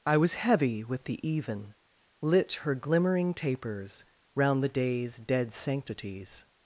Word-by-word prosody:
I 150 +1 +5
was 165 +3 +5
heavy 140 - +3
with 130 +3 -5
the - - -5
even, 110 -10 -4 0.5
lit 180 +5 +4
her 145 - +2
glimmering 175 +6 +2
tapers 115 - -5 0.3
Round 140 -1 +3
the 140 - +2
day's 125 -2 -2
dead 120 0 -1
sanctities. 110 -9 -6
130 Hz, 135 wpm, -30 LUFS, 115-155 Hz, 0.5 s, I